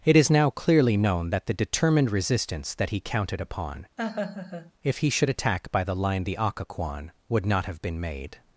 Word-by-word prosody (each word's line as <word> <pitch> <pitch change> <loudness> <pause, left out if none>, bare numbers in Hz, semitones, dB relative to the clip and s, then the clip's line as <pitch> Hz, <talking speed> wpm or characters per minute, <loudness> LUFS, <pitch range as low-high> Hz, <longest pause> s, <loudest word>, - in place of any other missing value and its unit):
It 155 0 +6
is 155 -2 +8
now 150 -1 +6
clearly 130 -3 +4
known 90 -5 +1
that - - -2
the - - -1
determined 155 -7 +3
resistance 95 - -1
that - - -2
he - - -3
counted - - -3
upon, - - -8 1.0
if 135 -2 -1
he 150 - +2
should 140 +2 +3
attack 135 - -1
by 95 - +1
the 95 -1 -3
line 95 -1 -1
the 95 - -4
Occoquan, 85 -7 -5 0.2
would 115 -4 0
not 95 -3 +1
have 85 -4 -9
been 85 -1 -5
made. 75 -4 -8
105 Hz, 190 wpm, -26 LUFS, 90-135 Hz, 1.0 s, is